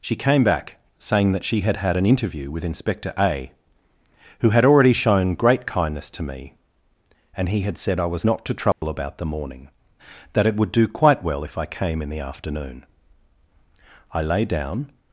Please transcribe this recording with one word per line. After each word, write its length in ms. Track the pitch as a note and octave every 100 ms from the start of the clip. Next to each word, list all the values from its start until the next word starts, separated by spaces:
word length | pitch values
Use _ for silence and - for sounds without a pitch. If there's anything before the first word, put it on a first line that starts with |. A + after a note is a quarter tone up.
She 140 | -
came 280 | A2 C3+ C#3+
back, 340 | A2 D2+ - - _ _
saying 340 | - G#2+ G2+
that 140 | F#2+
she 160 | - A2
had 160 | G2 G2
had 180 | G2
an 100 | F2
interview 440 | G2 C3 G2+ D2+ C#2
with 160 | E2
Inspector 480 | E2+ D#2+ - F#2+ - -
A, 340 | G2 C#2+ C2 _ _ _ _ _ _ _ - _
who 100 | A2+
had 160 | A#2
already 280 | B2+ D3 C3
shown 420 | A#2+ A#2 G2 F#2
great 320 | F2 F2 F2 -
kindness 420 | F#2+ D#2+ D2+ -
to 120 | -
me, 320 | D2+ C2+ C2+ _ _ _ _ _ _ _ _ -
and 120 | F#2
he 120 | G#2
had 160 | G2 E2+
said 220 | - F2+
I 80 | F2
was 180 | E2+
not 220 | A2 A2+
to 100 | -
trouble 340 | A#2 A2 - D#2
about 280 | C#2+ C#2 -
the 80 |
morning, 440 | D#2+ D2+ C#2 C2 C2+ _ _ _ - - -
that 140 | G#2+ G#2
it 80 |
would 160 | G#2 G#2
do 160 | A#2 A2+
quite 360 | - D3+ C#3
well 200 | E2+ C#2+
if 160 | D2+ -
I 60 |
came 360 | D#2 - F#2 D#2+
in 80 | D2
the 120 | D#2
afternoon. 640 | C2+ - D#2+ D2+ C#2 B1+ _ _ _ _ _ _ _ _ _ _ - - _
I 100 | E2
lay 220 | D#2+ F#2
down 460 | A2 D#2+ C#2 G2 C#3+ _ _